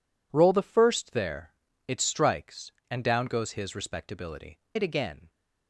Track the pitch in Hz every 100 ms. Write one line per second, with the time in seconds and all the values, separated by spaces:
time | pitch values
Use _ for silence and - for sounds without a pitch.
0 | _ _ _ 147 180 196 - - 233 233
1 | - 120 90 71 - _ _ _ - 127
2 | - - 147 82 - - - _ _ 127
3 | 120 117 127 117 110 - 98 101 - 87
4 | - 92 87 71 - - _ 220 190 151
5 | 110 73 82 _ _ _